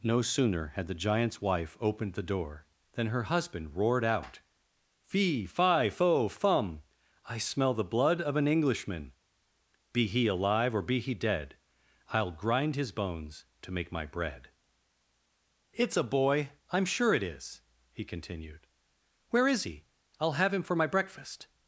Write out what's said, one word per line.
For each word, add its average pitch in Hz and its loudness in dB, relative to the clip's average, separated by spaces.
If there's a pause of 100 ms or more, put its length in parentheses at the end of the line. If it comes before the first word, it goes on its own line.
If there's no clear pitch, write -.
No 117 4
sooner 95 2
had 92 -4
the 92 -4
giant's 107 0
wife 90 0
opened 107 -2
the 101 -6
door 85 -4 (280)
than 117 -2
her 110 -2
husband 85 -2
roared 113 2
out: 113 0 (640)
"Fee, 175 0
fi, 165 2
fo, 165 4
fum, 107 0 (440)
I 117 -8
smell 131 0
the 101 -2
blood 147 2
of 147 -2
an 143 2
Englishman; 113 0 (800)
Be 120 2
he 117 0
alive, 104 2
or 107 0
be 127 -2
he 127 -4
dead, 90 -2 (520)
I'll 107 0
grind 117 0
his 135 -4
bones 85 -6 (160)
to - -12
make 90 -4
my 78 -6
bread!" 78 -6 (1200)
"It's - 0
a 127 0
boy, 139 2 (200)
I'm 185 2
sure 214 2
it 107 2
is," - -10 (280)
he 107 -8
continued. 80 -10 (600)
"Where 247 2
is 233 0
he? 76 -10 (340)
I'll 151 0
have 190 2
him 185 -2
for 175 -2
my 165 4
breakfast." - -6 (180)